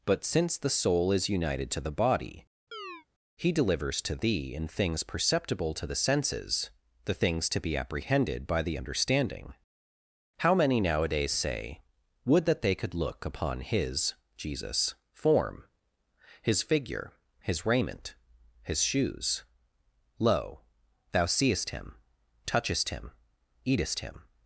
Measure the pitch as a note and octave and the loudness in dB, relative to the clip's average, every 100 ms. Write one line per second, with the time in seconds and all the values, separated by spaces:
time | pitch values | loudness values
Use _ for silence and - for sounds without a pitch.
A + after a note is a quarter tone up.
0 | - G2 - D#3 E3+ - C#3 - G2+ F2 | 2 0 2 0 0 -2 -2 2 4 4
1 | F2+ G2 - F#2+ D#2+ C2+ C2 - C#2 D2 | 4 2 2 0 0 -2 -2 -4 -4 0
2 | A#2+ A#2 - - - _ _ - - E4+ | 2 2 -2 -12 -20 _ _ -12 -12 -14
3 | _ _ _ _ E3+ D#3+ A2 D#2 C#2+ - | _ _ _ _ 0 2 2 2 0 -4
4 | - C#2+ A2+ F#2+ C2+ C#2 D#2+ - F#2+ D#2+ | -6 -2 0 0 -2 -6 -6 0 0 0
5 | - E2+ - E3 - - E2 D#2 D2+ - | -4 -2 0 0 -2 -4 -2 -4 -6 -2
6 | - C#3+ - A1 G1+ - - _ _ _ | 0 0 0 -4 -4 -6 -6 _ _ _
7 | - G2 F#2+ E2 - - D#2+ D2 B1 D2 | -6 0 2 2 -2 -2 -2 -2 -2 -6
8 | - C#3 G2+ B1 C2+ E2 D#2+ C#2+ C2+ - | 0 2 2 -2 -2 0 0 -4 -4 -4
9 | - C3+ A#2+ - - - _ _ _ _ | 0 0 0 -6 -14 -20 _ _ _ _
10 | _ _ _ _ D#3+ F#3 C#3+ B2 F2+ D2+ | _ _ _ _ 4 6 6 4 4 2
11 | D#2+ D2+ C#2+ - D#2 A#1 A1+ - _ _ | 2 0 0 0 -2 -4 -8 -12 _ _
12 | _ _ A#2+ E3 E3+ D#3 G2+ F#2+ G#2 E2+ | _ _ 4 4 4 2 2 0 -2 -2
13 | D2 - D#2+ - D2+ B1+ B1+ A2 C2+ C2 | -2 -4 -8 -4 -4 -4 -2 0 0 -2
14 | - - _ - D#2 C2+ G1+ - - - | -4 -6 _ -10 -8 -6 -4 -2 -2 -6
15 | _ - D#3 C#3 A#1 - - _ _ _ | _ -2 4 4 2 -8 -20 _ _ _
16 | _ _ - - - G#2+ - D#3 B2 G#1+ | _ _ -20 -4 0 0 2 0 0 -8
17 | - _ _ _ - E2+ G#2+ B2+ D#2 G1+ | -8 _ _ _ -4 -2 2 2 2 -6
18 | - - _ - - _ - E2 - C#3 | -14 -16 _ -20 -20 _ -6 -2 0 2
19 | B2 - - - - _ _ _ _ _ | 0 -2 -4 -6 -8 _ _ _ _ _
20 | _ _ A2+ E2 G1+ - _ _ _ _ | _ _ 2 4 0 -12 _ _ _ _
21 | _ F#2 F2 - C3+ F2+ - G#1+ - - | _ 2 2 4 2 2 -4 -10 -12 -18
22 | _ _ _ _ - A#2+ - F2 - - | _ _ _ _ -2 -2 0 -2 -4 -6
23 | - - _ _ _ _ - B2 - - | -12 -18 _ _ _ _ 0 0 0 -4
24 | - - - _ | -8 -12 -20 _